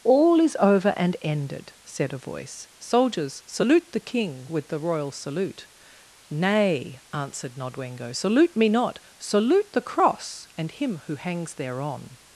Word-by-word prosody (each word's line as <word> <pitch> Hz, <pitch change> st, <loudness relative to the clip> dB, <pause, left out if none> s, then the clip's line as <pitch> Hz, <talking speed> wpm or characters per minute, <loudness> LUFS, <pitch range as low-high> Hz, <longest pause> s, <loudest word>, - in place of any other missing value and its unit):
"All 315 Hz, +7 st, +7 dB
is 320 Hz, -3 st, +4 dB
over 200 Hz, 0 st, +6 dB
and 180 Hz, 0 st, +1 dB
ended," 150 Hz, -3 st, -5 dB
said -, -, -4 dB
a -, -, -6 dB
voice. -, -, -11 dB
"Soldiers, 215 Hz, -, +1 dB
salute 335 Hz, +6 st, +3 dB
the 225 Hz, -, -2 dB
king 185 Hz, -, -4 dB
with 155 Hz, -2 st, -4 dB
the 160 Hz, -, -4 dB
royal 155 Hz, -3 st, -2 dB
salute." 160 Hz, +7 st, -6 dB, 0.6 s
"Nay," 175 Hz, -5 st, +1 dB
answered 140 Hz, -2 st, -7 dB
Nodwengo. 125 Hz, -2 st, -9 dB
"Salute 250 Hz, -, +4 dB
me 220 Hz, 0 st, +5 dB
not, 230 Hz, 0 st, +1 dB, 0.2 s
salute 335 Hz, -, +2 dB
the -, -, +2 dB
Cross -, -, 0 dB
and 160 Hz, -1 st, -5 dB
him 240 Hz, -, -4 dB
who 155 Hz, -, -6 dB
hangs 170 Hz, +1 st, -6 dB
thereon." 135 Hz, -1 st, -7 dB
175 Hz, 145 wpm, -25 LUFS, 145-225 Hz, 0.6 s, All